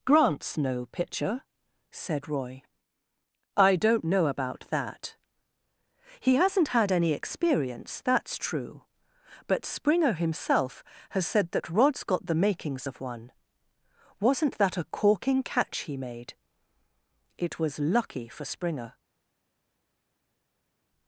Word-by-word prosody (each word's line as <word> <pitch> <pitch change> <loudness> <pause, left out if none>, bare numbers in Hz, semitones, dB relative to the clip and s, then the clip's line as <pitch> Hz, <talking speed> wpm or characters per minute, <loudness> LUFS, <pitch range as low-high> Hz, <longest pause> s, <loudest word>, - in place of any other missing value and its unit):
"Grant's 290 - +4
no 130 -4 -2
pitcher," 200 - -3 0.5
said 150 -5 -3
Roy. 135 -3 -5 0.9
"I 195 -1 +7
don't 220 +5 +3
know 175 +1 +2
about 135 -3 -3
that. - - -4 1.0
He 260 0 +4
hasn't 375 -1 +3
had 225 -5 +3
any 170 -3 +3
experience, 145 - -1
that's 255 -1 +1
true; - - -5 0.6
but - - 0
Springer 305 -4 +3
himself 160 -6 0 0.3
has 185 -3 +2
said 200 -6 +2
that - - -2
Rod's 255 - +4
got 185 - -1
the 165 0 0
makings 150 -10 -1
of 135 -2 -7
one. 120 -2 -9 0.9
Wasn't 270 +5 +2
that 195 -2 +2
a 170 - -2
corking 240 +6 +2
catch - - -1
he 145 -4 -6
made?" 120 -2 -9 1.0
"It 175 -1 -4
was 155 -4 -1
lucky 150 - -1
for 150 - -10
Springer." 145 -8 -4
175 Hz, 115 wpm, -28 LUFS, 135-230 Hz, 1.0 s, I